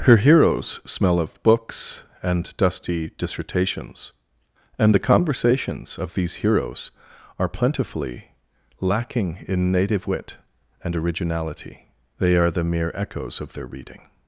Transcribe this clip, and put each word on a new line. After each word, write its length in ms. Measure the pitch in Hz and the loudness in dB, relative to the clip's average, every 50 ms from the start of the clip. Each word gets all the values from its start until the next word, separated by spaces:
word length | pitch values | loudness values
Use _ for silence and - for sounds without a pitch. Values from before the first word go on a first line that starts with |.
| - | 8
Her 120 | 127 120 | 8 6
heroes 600 | 104 104 139 165 165 117 87 73 58 - - - - _ | 8 8 6 6 6 6 4 2 0 -4 -8 -10 -12 _
smell 360 | - - - 101 92 90 87 | -10 -2 0 2 2 4 2
of 200 | 82 76 _ - _ | 0 -2 _ 2 _
books 600 | 113 113 113 - - - - - - - - - _ _ _ - | 4 4 4 2 -10 -10 -8 -8 -8 -10 -12 -16 _ _ _ -4
and 340 | 92 90 87 82 - - | -2 0 0 -2 -4 -2
dusty 540 | - 95 90 - - - - 87 82 80 78 _ - | 0 0 0 0 -2 -4 -4 -4 -2 -4 -6 _ -6
dissertations, 920 | 92 85 - - 82 - - 92 92 - - - 65 - - - - - _ _ _ _ _ _ _ _ _ _ _ _ - - | -6 -4 -4 -6 -8 -2 -2 0 0 0 -4 -8 -10 -12 -12 -14 -14 -14 _ _ _ _ _ _ _ _ _ _ _ _ -2 2
and 160 | 110 107 104 | 4 4 4
the 120 | 98 - | 4 4
conversations 920 | - 104 104 180 165 135 - - 123 127 135 - - 80 52 - - - - | 4 4 4 4 0 -2 2 2 2 2 2 -2 -6 -8 -8 -8 -10 -6 -6
of 160 | 85 85 - | -6 -4 -2
these 260 | 95 90 85 - - | -2 -2 -2 -4 -2
heroes 480 | - 107 110 85 65 62 - - - - _ _ - - - - - - - | 0 2 2 2 0 -2 -8 -8 -10 -10 _ _ -20 -20 -20 -20 -20 -20 -4
are 180 | - 95 87 - | -4 -2 -2 0
plentifully 760 | - 120 135 151 - 117 - - 82 71 65 60 78 - _ _ _ _ _ _ _ _ _ _ _ | 0 0 0 0 -2 -4 -4 -4 -6 -6 -6 -6 -10 -14 _ _ _ _ _ _ _ _ _ _ _
lacking 680 | 95 92 95 113 117 - - 123 101 87 82 92 - | 0 0 0 0 -2 -2 -4 -2 -2 -2 -4 -8 -4
in 240 | - 98 90 90 90 | -2 0 2 2 2
native 380 | 92 90 95 101 110 95 - | 2 2 2 2 0 -2 -2
wit 300 | 98 92 78 - - - - _ _ _ _ _ _ _ _ - | -4 -4 -4 -6 -12 -18 -20 _ _ _ _ _ _ _ _ -6
and 100 | 87 85 | -4 -2
originality 920 | 82 80 87 82 - 95 85 82 82 82 80 76 - - - - - _ _ _ _ _ _ _ _ | 0 -2 -2 -2 -2 -2 -2 -2 -2 -4 -4 -8 -10 -12 -14 -16 -18 _ _ _ _ _ _ _ _
they 180 | 98 90 90 | 2 4 4
are 140 | 87 85 87 | 4 4 2
the 120 | 82 87 | 2 0
mere 300 | 85 85 85 85 82 82 - | 0 0 0 0 -2 -2 -2
echoes 460 | - 101 - - 82 67 62 - - | -6 -6 -6 -6 -8 -8 -6 -8 -8
of 140 | 76 71 - | -10 -10 -8
their 120 | 73 67 | -12 -10
reading. 420 | 64 65 67 64 - - - - _ _ _ _ | -10 -12 -14 -14 -16 -18 -20 -20 _ _ _ _